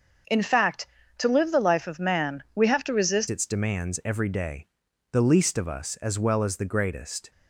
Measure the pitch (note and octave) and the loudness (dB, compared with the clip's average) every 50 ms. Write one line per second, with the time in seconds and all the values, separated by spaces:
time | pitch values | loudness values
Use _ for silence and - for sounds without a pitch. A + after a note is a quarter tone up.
0 | _ _ _ _ _ - A3 A3 G3+ - - F3+ - F3+ - - - _ _ _ | _ _ _ _ _ 0 0 0 2 4 4 4 4 2 0 -4 -16 _ _ _
1 | _ _ _ - - A#3+ B3 C#4+ E4 E4 D#4+ C#4+ G#3+ F3+ E3+ E3 - F3+ D#3 E3 | _ _ _ -2 0 2 4 4 2 4 2 2 4 4 2 2 0 -6 -8 -4
2 | F3+ F#3 F#3 E3 D3+ C#3+ C#3 C#3 - _ _ G#3 A3 A3 C4 C#4+ - - B3 G#3+ | -2 0 0 0 -2 -2 -6 -10 -14 _ _ 0 2 2 2 0 0 -2 0 0
3 | F#3+ F3 G3 G#3 A3 - A2 - - - G#2+ G2+ G#2 G#2+ G#2 F2+ F2 F2+ F2+ - | 0 2 0 -2 -2 -2 -4 -6 -4 -4 -2 -2 0 -2 -2 -2 -4 -4 -6 -6
4 | _ A2 G#2+ A2 A2 G2+ G2 G2 F2+ D#2+ C#2+ C#2 - _ _ _ _ _ _ _ | _ -6 -2 -2 -2 -2 -2 -2 -4 -4 -6 -10 -14 _ _ _ _ _ _ _
5 | _ _ - B2 A#2+ B2 D3+ F#3 F3 - - A2 F2+ E2 C#2+ C2 D2 - - - | _ _ 0 2 4 6 6 4 4 2 -2 -2 -4 -4 -6 -8 -8 -10 -10 -6
6 | - A2 G2 G#2 G#2 A2+ A2 A2 G#2+ G2+ F#2 - G2+ F2+ - G#2+ G2+ F#2+ D#2 B1+ | -6 -4 -4 0 0 0 2 2 0 -2 -2 -4 -6 -2 -2 0 0 -2 -4 -8
7 | B1 - - - - - _ _ _ | -12 -10 -12 -12 -12 -14 _ _ _